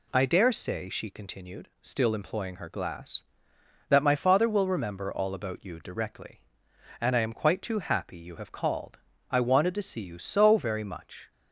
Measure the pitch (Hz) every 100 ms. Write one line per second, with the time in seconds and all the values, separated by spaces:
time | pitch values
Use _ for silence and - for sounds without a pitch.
0 | _ 131 131 170 240 - - 87 92 -
1 | 107 - 101 95 90 104 185 _ - -
2 | 120 107 101 110 95 90 85 104 87 76
3 | - - _ _ _ _ _ _ _ 143
4 | 143 147 185 196 226 208 190 180 110 95
5 | 98 - 95 95 98 92 95 82 85 92
6 | 110 - - - _ _ _ _ - -
7 | 120 123 110 - 151 185 - 220 - 104
8 | - 87 85 85 107 - 160 90 - -
9 | _ _ _ 127 120 131 170 190 - 120
10 | 90 85 - 202 214 220 123 110 107 80
11 | - - - _ _